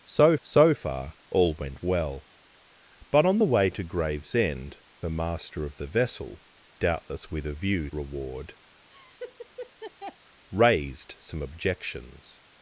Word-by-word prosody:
So 155 Hz, +2 st, +6 dB
so 155 Hz, +2 st, +7 dB
far 70 Hz, -, -5 dB
all 85 Hz, -4 st, +3 dB
went 65 Hz, +1 st, -9 dB
well, 80 Hz, -7 st, -2 dB, 0.8 s
but 150 Hz, +4 st, +6 dB
on 190 Hz, +3 st, +4 dB
the 220 Hz, -, +5 dB
way 100 Hz, -, +4 dB
to 100 Hz, -, -6 dB
Gravesend 75 Hz, -, -2 dB, 0.2 s
the 85 Hz, -, -4 dB
master 80 Hz, -1 st, -4 dB
of 75 Hz, 0 st, -10 dB
the 70 Hz, -, -8 dB
vessel, -, -, -1 dB, 0.4 s
doubtless -, -, -2 dB
with 75 Hz, -1 st, -5 dB
a 75 Hz, -, -4 dB
view 85 Hz, -1 st, -2 dB
reward, 70 Hz, -3 st, -8 dB, 2.0 s
raised 75 Hz, -, +3 dB
some -, -, -8 dB
objections. 70 Hz, -4 st, -6 dB
80 Hz, 120 wpm, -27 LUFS, 70-95 Hz, 2.0 s, so